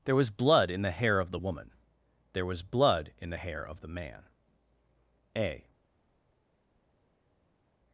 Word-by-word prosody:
There 135 - +2
was 135 -4 +4
blood 125 - +5
in 90 +2 -4
the 100 - 0
hair 105 +1 +2
of 90 -2 -3
the 90 - -6
woman; 90 -3 -7 0.6
there 95 -2 -3
was 90 -2 -4
blood 95 - +2
in 85 - -12
the 85 -1 -7
hair - - -8
of - - -15
the - - -16
man. 90 +2 -12 1.1
A - - -3
95 Hz, 145 wpm, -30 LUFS, 90-120 Hz, 1.1 s, blood